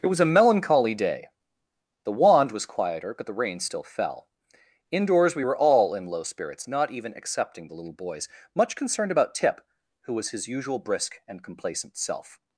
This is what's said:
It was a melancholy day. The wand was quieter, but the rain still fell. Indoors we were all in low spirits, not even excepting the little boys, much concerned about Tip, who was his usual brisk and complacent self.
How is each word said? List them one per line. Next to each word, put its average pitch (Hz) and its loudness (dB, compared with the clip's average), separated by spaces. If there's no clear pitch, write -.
It - 0
was 185 0
a 175 6
melancholy 165 4
day. 90 -2
The 107 -4
wand 143 6
was 107 -6
quieter, 87 -4
but - -10
the 110 -8
rain 98 -4
still - -6
fell. - -8
Indoors 175 2
we 139 -2
were 127 0
all 120 4
in 95 -8
low 85 -6
spirits, 78 -10
not 143 -2
even 113 -12
excepting - -8
the 80 -16
little 85 -12
boys, 82 -10
much 226 0
concerned 220 -4
about 156 2
Tip, - 0
who 127 -8
was 110 -4
his 104 -10
usual 131 -6
brisk 101 -4
and 92 -14
complacent - -10
self. - -8